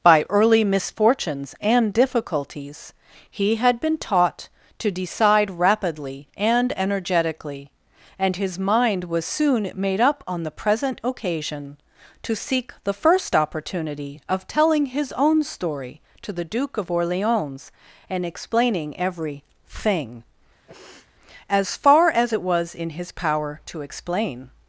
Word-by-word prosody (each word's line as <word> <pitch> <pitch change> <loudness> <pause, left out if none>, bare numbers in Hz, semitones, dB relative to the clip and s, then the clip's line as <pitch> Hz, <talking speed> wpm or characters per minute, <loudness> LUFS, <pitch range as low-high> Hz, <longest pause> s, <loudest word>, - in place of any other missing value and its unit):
By 160 -3 +8
early 220 +2 +6
misfortunes 195 - +1
and 220 -1 +3
difficulties 155 - -1 0.4
he 210 +2 0
had 245 +1 +3
been 315 +2 -1
taught 180 -3 +1 0.3
to 215 - 0
decide 210 +3 +2
rapidly 170 -7 0
and 240 +4 +2
energetically, 165 -7 -2 0.5
and 190 -1 +1
his 185 -1 -3
mind 205 0 +2
was 170 -2 -2
soon 255 - +1
made 195 +2 -1
up 285 +4 +3
on 180 -2 -5
the 160 - -4
present 220 - -1
occasion, 155 - -4 0.5
to 225 - -2
seek 255 +3 -2
the 200 0 -2
first 335 - +3
opportunity 150 -2 -3
of 185 0 -2
telling 305 -1 +3
his 275 +2 -4
own 305 +3 +3
story 150 - -6 0.2
to 210 -3 -7
the 175 -1 -5
Duke 235 - -4
of 200 -5 -3
Orleans, 175 - -1 0.4
and 185 -1 -3
explaining 180 -3 -1
every 160 -6 -4 0.2
thing, 140 - -3 1.2
as 200 -1 +1
far 305 +4 +7
as 235 -5 +1
it 215 - 0
was 170 -2 -1
in 165 0 -6
his 175 +3 -9
power 150 -2 -2
to 160 - -8
explain. 145 - -5
190 Hz, 130 wpm, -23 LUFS, 160-225 Hz, 1.2 s, By